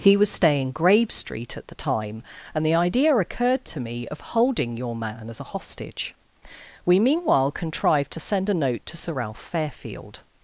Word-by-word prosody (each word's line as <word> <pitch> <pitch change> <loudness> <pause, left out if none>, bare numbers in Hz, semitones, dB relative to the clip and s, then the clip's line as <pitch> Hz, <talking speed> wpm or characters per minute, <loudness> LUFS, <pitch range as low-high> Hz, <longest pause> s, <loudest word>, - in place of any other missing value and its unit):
He 200 0 +6
was 205 0 +5
staying 145 -6 +4
Grave 190 - +3
Street 115 +2 +4
at - - -12
the - - -15
time, 110 +1 -4 0.3
and 155 0 -1
the 155 - +2
idea 245 - +3
occurred 245 +5 0
to 155 - -1
me 120 -1 -7
of 150 - -9
holding 230 - -1
your 120 0 -6
man 110 0 -7
as 115 - -3
a - - -7
hostage. - - -5 0.7
We 180 +1 +5
meanwhile 245 - +2
contrived 155 -3 -1
to - - +1
send 195 +4 0
a 205 - +1
note 135 -8 -2
to 170 - -3
Sir 165 - +1
Ralph 115 -6 -6
Fairfield. 155 -4 -7
155 Hz, 185 wpm, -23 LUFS, 120-200 Hz, 0.7 s, He